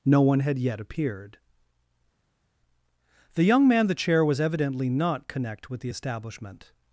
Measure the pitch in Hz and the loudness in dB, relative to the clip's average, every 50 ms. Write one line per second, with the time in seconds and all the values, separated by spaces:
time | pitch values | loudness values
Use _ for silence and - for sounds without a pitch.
0 | _ 135 139 143 139 135 139 135 135 147 139 131 123 127 113 104 104 _ - - | _ 4 4 6 6 4 4 2 0 -2 -2 -2 -2 -4 -4 -6 -12 _ -6 -4
1 | 156 127 104 95 101 107 - _ _ _ _ _ _ _ _ _ _ _ _ _ | -4 -4 -6 -8 -14 -18 -20 _ _ _ _ _ _ _ _ _ _ _ _ _
2 | _ _ _ _ _ _ _ _ _ _ _ _ _ _ _ _ _ _ _ _ | _ _ _ _ _ _ _ _ _ _ _ _ _ _ _ _ _ _ _ _
3 | _ _ _ _ _ _ _ 165 170 190 233 269 277 262 240 226 220 196 175 - | _ _ _ _ _ _ _ 0 2 4 4 6 6 6 6 4 2 0 -2 -2
4 | - 175 165 160 160 151 143 131 156 160 160 156 147 139 131 127 131 127 123 135 | 0 2 2 4 4 2 2 0 -2 -2 0 -2 -2 -2 -2 -2 -2 -2 0 0
5 | 165 175 151 - _ - - 139 123 113 107 - - - 127 120 - 123 117 - | 0 -2 -4 -4 _ -10 -6 -6 -6 -6 -8 -12 -12 -14 -12 -10 -8 -10 -10 -8
6 | - 139 120 113 110 113 - - 110 98 92 - - _ _ _ _ _ | -8 -8 -8 -8 -10 -12 -14 -14 -16 -16 -16 -20 -20 _ _ _ _ _